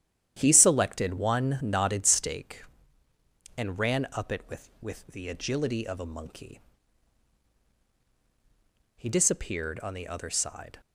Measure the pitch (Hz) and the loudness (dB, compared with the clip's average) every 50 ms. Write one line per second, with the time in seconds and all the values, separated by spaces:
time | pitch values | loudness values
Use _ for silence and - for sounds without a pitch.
0 | _ _ _ _ _ _ _ - - 135 156 - - 196 147 123 101 - - - | _ _ _ _ _ _ _ 2 4 8 8 10 10 8 8 6 2 0 0 -2
1 | 101 90 92 98 101 110 117 123 131 135 139 131 135 107 98 95 95 98 104 104 | -2 -2 -2 0 0 0 2 2 2 0 0 -2 -2 0 2 2 2 2 0 2
2 | 101 - - - - - - 92 - _ - - - - - _ - _ _ _ | 4 4 4 4 2 -4 -6 -8 -10 _ -18 -20 -20 -20 -20 _ -20 _ _ _
3 | _ _ _ _ _ _ _ _ _ - - - 113 98 90 95 110 117 127 135 | _ _ _ _ _ _ _ _ _ -16 -8 -6 -4 -4 -2 0 0 2 2 0
4 | 135 - - - - - 113 92 - - - - - - _ _ - 110 - - | -2 -2 -4 -6 -4 -4 -4 -6 -6 -10 -14 -14 -14 -20 _ _ -10 -10 -10 -10
5 | - - - - 90 87 87 82 - - 123 147 147 123 120 113 - - 92 92 | -16 -16 -12 -10 -8 -8 -8 -6 -4 -4 -2 0 0 0 -2 -2 -4 -6 -6 -8
6 | 90 82 80 80 80 78 - - - - - - - _ _ _ _ _ _ _ | -8 -8 -8 -10 -12 -12 -14 -16 -18 -18 -18 -20 -20 _ _ _ _ _ _ _
7 | _ _ _ _ _ _ _ _ _ _ _ _ _ _ _ _ _ _ _ _ | _ _ _ _ _ _ _ _ _ _ _ _ _ _ _ _ _ _ _ _
8 | _ _ _ _ _ _ _ _ _ _ _ _ _ _ _ _ _ _ _ - | _ _ _ _ _ _ _ _ _ _ _ _ _ _ _ _ _ _ _ -8
9 | - 120 - 180 - - 156 - - - 101 85 80 80 80 85 - 101 95 92 | -6 -2 2 4 4 4 2 0 -4 -6 -4 -4 -4 -4 -6 -6 -8 -8 -8 -8
10 | 87 - 85 82 - 80 - - - 78 - - - - - - - _ | -8 -8 -8 -8 -8 -4 -2 -2 -2 -2 -6 -12 -16 -16 -18 -20 -20 _